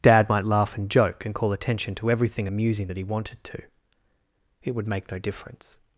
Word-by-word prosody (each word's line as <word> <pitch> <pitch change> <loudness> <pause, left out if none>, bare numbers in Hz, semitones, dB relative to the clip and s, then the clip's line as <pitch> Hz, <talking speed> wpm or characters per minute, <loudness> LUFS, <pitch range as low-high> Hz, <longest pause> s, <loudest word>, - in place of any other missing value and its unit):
Dad 110 -4 +8
might 105 -2 +2
laugh 105 -1 +2
and 100 -1 -4
joke 110 -5 +3
and 105 -2 -5
call 110 -1 0
attention 100 0 -2
to 110 +3 -1
everything 115 -2 +1
amusing 105 0 -1
that 90 0 -8
he 95 - -5
wanted 110 +1 -6
to - - -11 1.0
it 125 - -3
would 110 -3 -4
make 100 -3 -4
no 95 - -6
difference. 100 +1 -9
105 Hz, 200 wpm, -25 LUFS, 100-110 Hz, 1.0 s, Dad